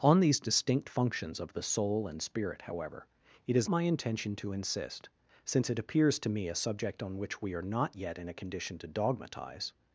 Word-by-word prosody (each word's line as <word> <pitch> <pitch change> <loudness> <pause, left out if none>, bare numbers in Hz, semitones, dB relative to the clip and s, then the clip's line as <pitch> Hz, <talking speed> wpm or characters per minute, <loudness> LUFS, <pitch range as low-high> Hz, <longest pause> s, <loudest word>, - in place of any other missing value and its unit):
On 150 +6 +10
these 150 -8 +7
distinct 125 +4 +3
functions 125 -4 -1
of - - -8
the - - -4
soul 105 0 +1
and 80 -3 -6
spirit, - - -4
however, - - -7 0.4
it 125 - +1
is 125 -3 +5
my 170 0 +3
intention 115 -11 0
to 100 0 -6
insist, 95 -1 -4 0.3
since 125 -2 +2
it 120 - 0
appears 145 +5 +4
to 115 - -1
me 105 -4 -1
a 85 - -5
subject 105 +3 -2
on 95 0 -5
which 100 +2 -5
we 95 -3 -3
are 85 - -3
not 105 +5 0
yet 95 -3 -6
in 90 0 -8
a - - -9
condition 95 -2 -6
to 85 - -11
dogmatize. 75 - -3
105 Hz, 205 wpm, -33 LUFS, 95-125 Hz, 0.4 s, On